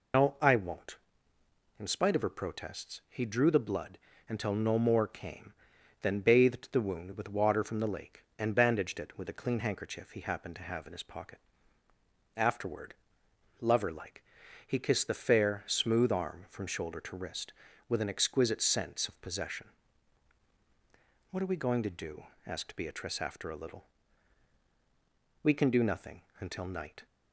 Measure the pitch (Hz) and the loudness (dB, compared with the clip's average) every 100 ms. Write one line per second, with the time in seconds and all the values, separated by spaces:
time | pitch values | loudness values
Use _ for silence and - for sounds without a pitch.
0 | _ 131 139 - 147 120 87 80 - - | _ 4 4 4 6 6 2 -10 -14 -20
1 | _ _ _ _ _ _ _ _ 98 - | _ _ _ _ _ _ _ _ -6 0
2 | 185 170 98 - 90 - 82 90 - - | 2 2 -2 -4 -8 -6 -10 -12 -14 -18
3 | _ - 117 110 151 151 107 92 80 - | _ -6 -4 2 4 4 2 -4 -4 -16
4 | _ - - 110 110 104 110 113 117 113 | _ -20 -10 -4 -2 0 2 4 4 4
5 | 107 - 92 - - _ _ _ _ _ | 2 -4 -12 -14 -20 _ _ _ _ _
6 | 104 101 98 123 127 117 - 131 101 85 | -2 2 6 8 6 4 -2 0 0 -4
7 | 90 98 104 101 107 107 104 110 110 92 | -8 -10 -6 2 4 4 0 -2 -2 -4
8 | 73 - _ - 110 110 120 113 90 - | -10 -20 _ -6 0 4 4 4 -2 -6
9 | 76 - 90 - - 117 107 98 90 - | -10 -10 -10 -6 -4 -2 -2 -6 -10 -12
10 | 85 104 95 87 85 82 90 87 82 85 | -12 -10 -6 -6 -8 -12 -8 -8 -8 -14
11 | - - 92 - _ _ _ _ _ _ | -12 -12 -14 -18 _ _ _ _ _ _
12 | _ _ _ - 113 - 95 76 - - | _ _ _ 0 0 2 -8 -10 -14 -20
13 | _ _ _ _ _ _ 117 117 98 78 | _ _ _ _ _ _ 4 4 4 -6
14 | - - _ - - - - 131 - 127 | -14 -18 _ -20 -20 -20 -4 -4 2 0
15 | - 113 - 117 104 104 - - 117 113 | 0 -4 4 4 4 0 -4 -2 2 4
16 | 120 95 80 78 - - 95 - 85 82 | 4 2 -2 -10 -16 -10 -8 -6 -6 -8
17 | - 92 90 - - _ - - _ 117 | -10 -10 -8 -10 -12 _ -20 -20 _ 0
18 | 104 - - - 120 107 - 117 78 - | 0 0 0 2 2 2 0 0 -4 -8
19 | - - 95 87 80 - - _ _ _ | -8 -8 -10 -8 -6 -8 -12 _ _ _
20 | _ _ _ _ _ _ _ _ _ _ | _ _ _ _ _ _ _ _ _ _
21 | _ _ _ 185 190 180 131 120 107 85 | _ _ _ -6 -2 0 2 2 0 -6
22 | 82 76 - _ - 82 - - 80 - | -10 -12 -18 _ -10 -8 -8 -8 -8 -8
23 | 101 - 76 - 85 78 80 98 _ _ | -8 -6 -6 -6 -10 -8 -12 -14 _ _
24 | _ _ _ _ _ _ _ _ _ _ | _ _ _ _ _ _ _ _ _ _
25 | _ _ _ _ 151 147 139 120 113 87 | _ _ _ _ 2 4 4 4 2 -2
26 | 71 - _ - 95 - 92 87 76 - | -8 -18 _ -12 -10 -8 -8 -8 -10 -16
27 | - _ _ | -20 _ _